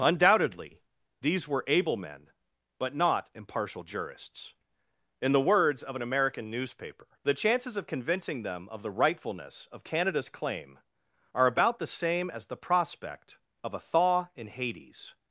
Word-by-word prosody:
Undoubtedly 180 +5 +5 0.4
these 155 +3 +1
were 140 -2 -1
able 175 +6 +4
men, 75 -6 -12 0.5
but 130 +2 -3
not 175 +3 +2
impartial 110 -3 -6
jurists. - - -9 0.7
In 130 - +2
the 140 -1 +4
words 170 - +5
of 135 - -8
an 130 - -5
American 130 -2 0
newspaper, 125 +2 -8 0.2
'the 140 - +3
chances 240 - +1
of 200 - -3
convincing 155 0 -3
them 90 -3 -7
of 110 -2 -11
the 110 - -5
rightfulness 100 - -1
of - - -16
Canada's - - 0
claim 70 0 -7 0.6
are 130 - +6
about 180 - +4
the - - -4
same 175 +1 -1
as - - -11
the - - -8
prospect 175 -2 -2 0.3
of - - -6
a - - -6
thaw 180 +1 +3
in 115 -4 -11
Hades.' 120 +2 -7
140 Hz, 155 wpm, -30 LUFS, 120-180 Hz, 0.7 s, are